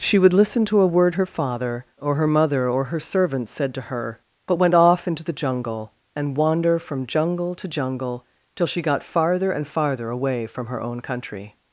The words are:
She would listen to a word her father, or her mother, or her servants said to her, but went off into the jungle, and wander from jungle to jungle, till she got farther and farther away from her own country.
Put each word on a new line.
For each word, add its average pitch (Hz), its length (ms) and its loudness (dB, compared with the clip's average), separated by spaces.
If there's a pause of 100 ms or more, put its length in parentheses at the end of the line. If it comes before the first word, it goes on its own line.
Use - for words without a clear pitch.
She - 140 2
would 185 160 6
listen 208 320 4
to 208 160 2
a 190 60 4
word 175 260 4
her 185 140 -2
father, 123 580 -4 (140)
or 143 160 -2
her 151 100 0
mother, 151 460 2
or 131 160 0
her 151 140 -6
servants 139 520 -2
said 135 220 -4
to 127 80 -8
her, 117 400 -8 (240)
but 180 100 0
went 175 180 4
off 175 360 6
into 165 160 -4
the 170 80 -4
jungle, 120 600 -4 (220)
and 147 220 -4
wander 165 420 2
from 135 260 -6
jungle 175 520 -2
to - 100 -10
jungle, 131 580 -4 (300)
till 170 140 0
she - 120 -4
got 147 220 -2
farther 180 480 0
and 147 160 -4
farther 139 420 -2
away 123 380 -2
from 113 220 -10
her 117 120 -6
own 120 200 -6
country. 107 560 -10 (160)